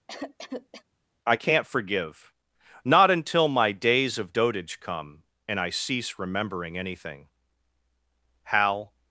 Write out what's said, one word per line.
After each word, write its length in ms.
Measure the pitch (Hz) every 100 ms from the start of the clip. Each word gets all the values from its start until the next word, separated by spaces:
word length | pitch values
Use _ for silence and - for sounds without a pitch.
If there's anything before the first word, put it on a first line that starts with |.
| - - 277 _ - 254 _ - _ _ _ _
I 100 | -
can't 340 | 117 - 156 -
forgive; 640 | 131 95 98 80 - - _ _ _ _ -
not 280 | 123 165 190
until 380 | 175 151 170 156
my 240 | 131 110
days 440 | 98 117 123 131 113
of 180 | 92
dotage 480 | 117 117 104 85 -
come, 420 | - 85 73 76 _ _ -
and 100 | 101
I 120 | 101
cease 480 | - - 127 110 -
remembering 580 | 92 95 107 90 85 90
anything. 520 | 92 90 82 71 78 _ _ _ _ _ _ _ _ _ _ _
"Hal 500 | - 107 101 101 104 _ _